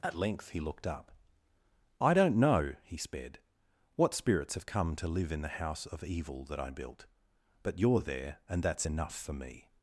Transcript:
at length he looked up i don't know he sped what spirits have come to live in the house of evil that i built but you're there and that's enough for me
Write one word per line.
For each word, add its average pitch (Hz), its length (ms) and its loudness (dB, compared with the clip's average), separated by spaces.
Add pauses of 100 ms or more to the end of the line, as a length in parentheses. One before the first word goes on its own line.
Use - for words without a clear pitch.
at - 120 -4
length 95 340 -2
he 85 100 -4
looked 76 280 -4
up 76 240 -6 (880)
i 147 140 4
don't 175 240 6
know 98 460 4
he 85 140 -12
sped 64 420 -10 (560)
what 165 180 2
spirits 85 420 2
have 92 100 -8
come 82 320 0
to - 100 -4
live 82 240 -2
in 78 100 -2
the 76 60 -6 (120)
house 78 260 -4
of - 180 -10
evil 76 420 -6
that 71 140 -6
i 67 100 -6
built 65 360 -12 (580)
but 85 160 -2
you're 113 220 6
there 69 380 -6 (100)
and 87 140 0
that's 85 240 0
enough 78 300 -2
for - 180 -8
me 64 360 -10 (140)